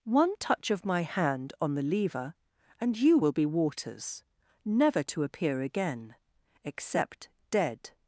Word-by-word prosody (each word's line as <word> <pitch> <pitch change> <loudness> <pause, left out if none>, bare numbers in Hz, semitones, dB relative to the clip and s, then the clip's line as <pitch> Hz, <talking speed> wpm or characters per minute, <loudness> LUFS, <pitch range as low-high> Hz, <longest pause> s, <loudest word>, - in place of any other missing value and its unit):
"One 295 - +4
touch - - 0
of 200 -4 0
my 180 -3 0
hand 135 -4 -1
on 150 -3 0
the 145 - -2
lever, 155 -5 -1 0.5
and 235 -1 0
you 305 +6 +7
will 150 - +4
be 155 - +2
waters, 155 -1 -3 0.4
never 250 - +4
to 155 0 -2
appear 140 -2 -2
again, 135 - -4 0.5
except - - -4 0.2
dead. - - 0
165 Hz, 140 wpm, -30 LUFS, 140-215 Hz, 0.5 s, you